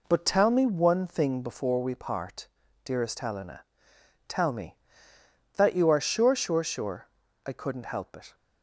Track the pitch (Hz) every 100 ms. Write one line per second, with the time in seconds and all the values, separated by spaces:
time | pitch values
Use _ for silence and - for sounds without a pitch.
0 | _ 170 - 190 214 240 262 175 170 180
1 | 185 - 139 131 123 - 131 127 127 123
2 | - 101 90 - - _ _ _ - 127
3 | 117 - 120 101 92 65 _ _ _ _
4 | _ _ _ - 165 117 87 _ _ _
5 | - - _ _ _ - 202 180 165 151
6 | - - 240 269 - 165 160 - 104 90
7 | - _ _ _ - 131 147 127 117 110
8 | 92 80 - _ _ _